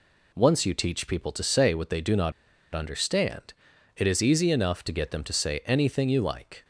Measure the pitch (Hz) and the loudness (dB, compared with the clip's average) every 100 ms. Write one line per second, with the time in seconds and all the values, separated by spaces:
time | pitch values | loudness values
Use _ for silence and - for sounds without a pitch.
0 | _ _ _ - 127 165 98 85 87 82 | _ _ _ 4 4 4 0 -2 -2 -4
1 | - 87 78 - - - 127 80 80 82 | -4 -4 -4 -6 0 4 4 2 -2 -4
2 | 80 104 82 - _ _ _ 80 76 71 | 0 2 0 -4 _ _ _ -8 -6 -6
3 | - 196 147 - - - _ _ _ - | -2 0 0 -4 -18 -20 _ _ _ -2
4 | 95 90 113 156 175 147 90 87 - 82 | 0 2 4 4 2 2 0 -2 -4 -4
5 | 73 80 76 - - 73 - 135 143 - | -4 -6 -4 -2 -2 -4 0 0 2 0
6 | 135 135 92 67 - - | 0 0 0 -4 -14 -20